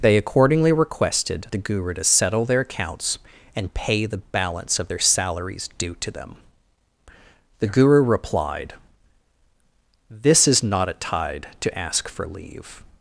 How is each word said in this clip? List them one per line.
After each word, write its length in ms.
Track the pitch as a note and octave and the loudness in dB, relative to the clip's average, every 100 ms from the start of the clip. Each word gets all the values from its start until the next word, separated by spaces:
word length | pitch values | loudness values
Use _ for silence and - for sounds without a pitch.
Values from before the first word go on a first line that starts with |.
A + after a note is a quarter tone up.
They 160 | A2+ G#2 | 6 4
accordingly 560 | - C3 C3+ D#3 D#3+ | 2 2 4 4 4
requested 720 | D#3 D#3 - E2+ - - F2 - | 2 0 0 -2 0 -4 -6 -6
the 60 | G2+ | -8
Guru 360 | F#2+ G2+ F2+ | -4 -4 -4
to 100 | E2+ | -2
settle 420 | - - F#2+ A2 A#2 | 2 2 2 0 2
their 160 | B2+ | 0
accounts 560 | C3 - E2+ - - - - - - - | 0 -6 -8 -6 -8 -8 -12 -20 -12 -8
and 180 | F#2+ | -6
pay 320 | - - G#2+ G#2+ | -6 -2 -2 -2
the 120 | G2 | -6
balance 640 | - G2 F#2 F2 - - | -6 -4 -2 -6 -6 -6
of 100 | F2+ | -4
their 120 | F2+ | -2
salaries 720 | - - F#2 E2+ F#2 G2 - - | 0 0 -2 -4 -8 -10 -14 -8
due 180 | F2 | -8
to 160 | F2 - | -6 -10
them. 260 | C#2+ C2 - _ _ _ _ _ _ - - - _ _ _ | -10 -16 -18 _ _ _ _ _ _ -20 -20 -20 _ _ _
The 80 | G#2+ | 0
Guru 360 | B2+ C3+ C#3+ | 4 6 6
replied,' 720 | B2 G#2 - F#2+ D2 D2 C#2+ - _ _ _ _ _ _ _ _ _ _ _ _ _ | 6 0 0 -2 -2 -6 -12 -16 _ _ _ _ _ _ _ _ _ _ _ _ _
This 380 | G#2+ C3+ D#3+ - | 0 4 6 6
is 160 | B2 | 4
not 260 | A2 G2 F#2 | 2 0 0
a 40 | |
tide 540 | - - E2+ D#2 D2 - - | -4 -4 -4 -4 -6 -12 -8
to 160 | - - | -6 -6
ask 300 | E2 - - | -4 -6 -6
for 200 | - E2 | -10 -10
leave. 560 | F2+ F2 - - - - _ | -10 -14 -16 -18 -20 -20 _